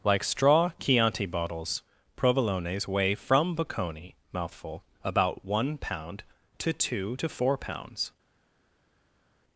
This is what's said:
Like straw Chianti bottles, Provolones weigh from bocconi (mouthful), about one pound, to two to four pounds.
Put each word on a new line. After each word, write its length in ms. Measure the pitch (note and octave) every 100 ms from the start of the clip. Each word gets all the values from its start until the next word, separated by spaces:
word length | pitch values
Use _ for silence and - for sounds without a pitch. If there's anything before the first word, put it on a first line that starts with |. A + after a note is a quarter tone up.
Like 200 | G#2 G2+
straw 480 | - - C#3 D#3 E3+ -
Chianti 460 | - B2 A2+ - F#2+
bottles, 560 | E2+ E2+ E2 D#2+ - _ _ _ -
Provolones 720 | B2+ B2+ A2+ F#2 F2 G2 -
weigh 280 | G2 F#2+ G#2
from 380 | - C3+ F3
bocconi 600 | E3 D#3+ - F2 D#2+ D#2+ _ _
(mouthful), 540 | F#2 E2+ - E2 D#2+ _ _
about 400 | - F#2+ F#2 -
one 340 | F#2+ G#2+ C3 D3+
pound, 460 | - E2+ D#2 G2 - _ _ _
to 120 | E3
two 460 | D#3 - G#2+ G2
to 160 | B2+ D#3+
four 260 | - B2+ C#3
pounds. 560 | - E2+ - A2 - _ _ _ _ _ _ _ _ _ _ _ _ _ _